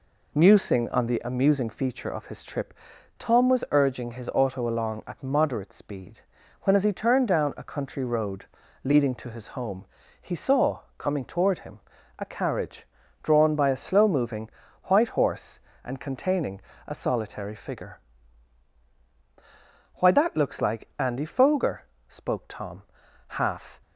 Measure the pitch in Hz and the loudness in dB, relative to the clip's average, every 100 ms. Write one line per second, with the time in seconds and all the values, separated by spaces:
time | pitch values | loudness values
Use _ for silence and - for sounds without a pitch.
0 | _ _ _ 147 175 208 - 127 117 127 | _ _ _ 6 8 8 6 0 2 -2
1 | 117 120 123 127 139 143 113 - 131 - | 0 -2 -2 2 2 2 -2 -2 -4 -4
2 | 110 - - 107 - - - - - - | -8 -8 -6 -8 -6 -6 -6 -12 -20 -20
3 | _ _ - 240 254 254 - 147 139 131 | _ _ 2 4 4 2 2 2 2 0
4 | 120 120 120 - 135 127 117 117 113 110 | -8 -6 -2 2 2 0 -2 -2 -2 -4
5 | - - 131 147 156 120 95 - - 98 | -10 -10 -2 0 0 -2 -6 -12 -10 -12
6 | 95 - _ _ - _ - 196 202 190 | -12 -20 _ _ -20 _ 0 2 2 0
7 | 226 262 233 165 147 - 131 - 139 139 | 0 2 2 0 0 -4 -8 -8 -6 -4
8 | 127 117 104 98 - _ _ _ 131 147 | -2 -2 -2 -6 -12 _ _ _ 2 4
9 | 139 123 123 113 - - 120 95 107 _ | 4 -2 -8 -8 -8 -6 -6 -8 -12 _
10 | - _ - 170 - 269 139 90 _ _ | -20 _ -6 -4 2 2 2 0 _ _
11 | 143 147 123 - 190 180 - 107 _ - | -4 -2 -4 0 0 0 -8 -18 _ -20
12 | - - 202 - 180 117 87 - - _ | -20 -12 -12 -4 -2 -2 -4 -8 -20 _
13 | _ _ - 151 156 151 139 127 - 190 | _ _ 2 4 4 4 0 0 2 4
14 | 214 156 117 110 110 - - _ - 196 | 4 2 -2 -6 -10 -16 -20 _ 2 2
15 | 233 - 107 87 - - _ _ - 131 | 2 2 2 0 -8 -12 _ _ -10 -8
16 | - 131 - 185 117 98 - - - - | -6 -4 -2 -2 -2 -8 -16 -20 -10 -4
17 | 160 120 107 - 101 110 - 123 98 - | -2 -2 -2 -6 -8 -8 -10 -10 -12 -16
18 | _ _ - _ _ _ _ _ _ _ | _ _ -20 _ _ _ _ _ _ _
19 | _ _ _ _ - - - _ _ - | _ _ _ _ -20 -20 -20 _ _ 2
20 | 180 185 330 156 143 - 110 113 - - | 4 4 2 0 -2 0 -2 -2 -8 -4
21 | 131 120 156 - 277 294 104 92 _ _ | -2 -2 -4 4 4 4 0 -2 _ _
22 | _ - - 110 _ - 98 90 - _ | _ -8 -4 -4 _ -12 -10 -12 -18 _
23 | _ _ - - 117 87 - - _ | _ _ -16 -2 -2 -2 -12 -20 _